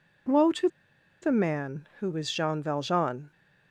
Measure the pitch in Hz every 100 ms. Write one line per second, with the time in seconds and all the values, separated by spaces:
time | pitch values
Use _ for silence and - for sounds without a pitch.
0 | _ _ - 285 320 320 359 _ _ _
1 | _ _ 311 240 170 151 139 143 147 -
2 | 196 160 151 - 156 156 151 147 135 175
3 | 147 123 147 _ _ _ _